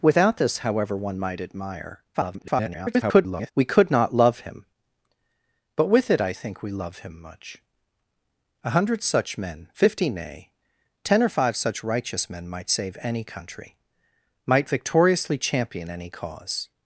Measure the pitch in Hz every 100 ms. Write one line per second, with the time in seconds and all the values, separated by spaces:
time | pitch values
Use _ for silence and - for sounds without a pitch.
0 | 156 170 196 - 135 - 120 107 104 98
1 | 101 95 95 92 90 95 95 90 - -
2 | _ - 92 98 - 135 107 90 - 247
3 | 110 196 123 87 - - 127 - 190 131
4 | 113 117 120 117 - - _ _ _ _
5 | _ _ _ _ _ _ _ - 170 233
6 | - 165 95 92 113 95 107 98 87 -
7 | 95 80 82 80 - - _ _ _ _
8 | _ _ _ _ _ _ 117 135 208 226
9 | - 127 - - 92 80 85 - 208 -
10 | 170 92 78 71 - _ _ _ _ _
11 | - 208 233 - 127 - 117 - 110 120
12 | - - - 87 87 90 92 - 98 90
13 | 123 117 110 - 87 - - _ _ _
14 | _ _ _ _ - 131 139 131 - 165
15 | 180 180 - 143 - 135 117 87 85 87
16 | 87 - 82 76 - - - _